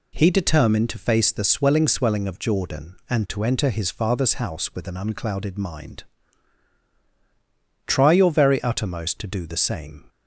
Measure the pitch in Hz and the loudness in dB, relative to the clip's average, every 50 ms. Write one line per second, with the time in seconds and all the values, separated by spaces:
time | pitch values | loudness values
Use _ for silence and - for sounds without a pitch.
0 | _ _ - - 151 185 175 190 - - - 156 127 110 107 107 113 113 - - | _ _ 0 2 2 4 4 2 2 4 4 4 6 4 4 2 2 -2 -4 -4
1 | - - 113 113 107 - - - 101 - - - 139 139 147 156 160 147 - - | 0 2 2 2 2 0 -2 -2 -2 -2 -2 2 2 2 4 2 2 0 0 0
2 | 131 113 107 104 98 98 87 - - 113 107 98 92 - 78 73 73 80 92 - | 0 0 0 0 -2 -4 -6 -4 -2 -2 0 0 -2 -4 -6 -10 -10 -14 -18 -20
3 | _ - 123 117 107 - - 101 107 117 131 - - 135 110 117 98 - - - | _ -2 -2 -2 -2 -2 -2 -2 0 0 0 2 0 0 0 -2 -4 -4 -4 -2
4 | 113 107 123 123 135 - - - 123 92 80 80 - - _ 90 85 92 87 90 | 0 0 2 0 0 -2 0 -2 -4 -4 -6 -8 -10 -8 _ -8 -8 -6 -6 -4
5 | 98 107 104 - - 110 98 98 95 101 92 101 98 87 80 73 73 73 - - | -4 -4 -4 -4 -4 -4 -4 -4 -4 -6 -4 -4 -6 -6 -6 -10 -12 -12 -14 -16
6 | - _ _ _ _ _ _ _ _ _ _ _ _ _ _ _ _ _ _ _ | -18 _ _ _ _ _ _ _ _ _ _ _ _ _ _ _ _ _ _ _
7 | _ _ _ _ _ _ _ _ _ _ _ _ _ _ _ _ _ - - - | _ _ _ _ _ _ _ _ _ _ _ _ _ _ _ _ _ -4 2 4
8 | 135 147 170 185 190 175 147 160 143 139 139 - - 123 117 - 110 92 90 85 | 6 6 6 6 4 4 4 4 4 4 4 2 0 -2 -2 -2 -4 -4 -4 -4
9 | 85 - - _ - 95 104 95 85 80 85 - - - 110 85 76 76 - - | -6 -6 -6 _ -8 -6 -6 -6 -6 -6 -4 -4 -4 -4 -4 -6 -8 -12 -16 -18
10 | - _ _ _ _ | -20 _ _ _ _